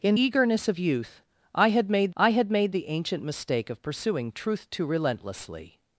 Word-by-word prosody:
In 205 +1 +4
eagerness 250 -4 +3
of 205 -5 0
youth 135 - -2 0.3
I 210 +4 +6
had 220 -2 +2
made 200 -2 +3
I 215 +4 +5
had 230 -2 +2
made 205 -1 +2
the 185 -3 -4
ancient 160 +1 -4
mistake 130 -6 -4
of 120 -2 -8
pursuing 150 - -4
Truth 215 - -5
too 175 - -4
relentlessly. 105 - -5
180 Hz, 180 wpm, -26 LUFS, 130-215 Hz, 0.3 s, I